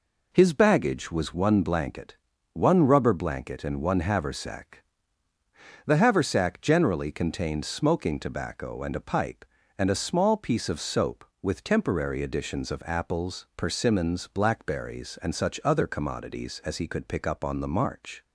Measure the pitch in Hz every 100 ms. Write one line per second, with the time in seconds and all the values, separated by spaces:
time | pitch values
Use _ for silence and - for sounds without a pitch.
0 | _ _ _ - 185 147 107 85 69 64
1 | - 82 76 85 101 104 80 85 67 -
2 | - - _ _ _ 78 113 185 135 143
3 | 120 87 85 67 65 65 78 69 80 95
4 | 82 101 73 65 - 52 - - _ _
5 | _ _ _ _ _ _ - - - 147
6 | 240 190 139 107 87 - - 165 143 80
7 | 73 - 85 - 80 76 - - 147 165
8 | 90 69 71 67 62 - 62 60 69 67
9 | - 165 71 - - _ _ - 98 98
10 | - 175 202 214 - 117 - 82 - 120
11 | 76 - - _ 92 95 - 220 214 87
12 | 71 67 71 71 - 71 64 - - 85
13 | - 85 90 - - - 85 - 123 101
14 | 85 90 - 95 104 113 - 69 60 60
15 | 60 - 85 - 90 - 139 147 87 -
16 | 73 62 62 60 62 - 78 - 82 -
17 | - 82 80 76 71 71 69 87 135 -
18 | - - _